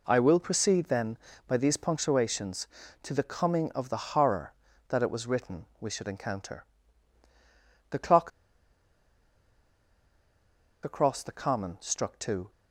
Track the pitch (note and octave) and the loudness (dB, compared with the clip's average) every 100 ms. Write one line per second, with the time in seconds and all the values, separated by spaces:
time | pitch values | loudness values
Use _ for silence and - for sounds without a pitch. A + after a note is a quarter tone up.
0 | - B2 B2+ F3 - F#3 - F#3 D#3+ B2 | 4 4 6 4 2 0 4 2 2 0
1 | A2 A2+ - - - B2+ C#3 C#3+ - D#3 | -2 -6 -16 -20 -2 2 2 2 -2 -2
2 | - C3+ A2+ - G2+ F#2 - - - - | 2 2 2 -2 -6 -8 -12 -16 -20 -20
3 | - C#3 - - E3+ E3+ D#3 C#3 B2+ A2 | -4 -4 -4 -2 0 0 -2 -4 -6 -6
4 | - D3+ C#3 F#2+ - _ _ _ _ B2+ | -2 2 4 2 -6 _ _ _ _ 0
5 | A#2+ A#2 A#2 B2+ - E2+ - _ A2 - | 0 -2 -2 -4 -4 -14 -14 _ -10 -8
6 | G2+ G2 A#2 G2 - - - _ _ _ | -8 -6 -6 -8 -8 -14 -14 _ _ _
7 | _ _ _ _ _ _ _ _ _ - | _ _ _ _ _ _ _ _ _ -8
8 | - E3+ - _ _ _ _ _ _ _ | 4 4 4 _ _ _ _ _ _ _
9 | _ _ _ _ _ _ _ _ _ _ | _ _ _ _ _ _ _ _ _ _
10 | _ _ _ _ _ _ _ _ D3 - | _ _ _ _ _ _ _ _ -12 2
11 | C#3+ - - - D3 B2 F#2+ E2+ - - | 2 2 -12 -6 -2 -2 -2 -8 -8 -4
12 | A2 _ - G2 F#2 _ _ | -4 _ -4 -4 -6 _ _